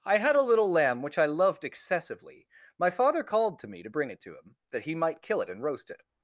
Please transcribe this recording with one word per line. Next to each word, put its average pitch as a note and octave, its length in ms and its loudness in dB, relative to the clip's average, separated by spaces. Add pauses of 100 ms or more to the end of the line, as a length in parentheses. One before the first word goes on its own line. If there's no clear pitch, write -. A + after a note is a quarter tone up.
"I G3 140 2
had C4+ 180 4
a C#4+ 60 6
little A3 300 4
lamb C3+ 300 4
which D3 160 -6
I D#3+ 100 4
loved E3+ 360 0
excessively; - 840 -8 (300)
my F3+ 120 2
father C4+ 340 2
called G#3+ 360 0
to - 80 -14
me F2+ 160 -14
to G#2 60 -12
bring C3+ 220 -4
it F#2 120 -14
to E2 160 -16
him - 180 -20 (140)
that A#2 140 -6
he D#3+ 120 -6
might E3 260 -2
kill G#3 200 -2
it - 80 -6
and G#2 120 -10
roast C#3 280 -6
it. - 120 -18 (220)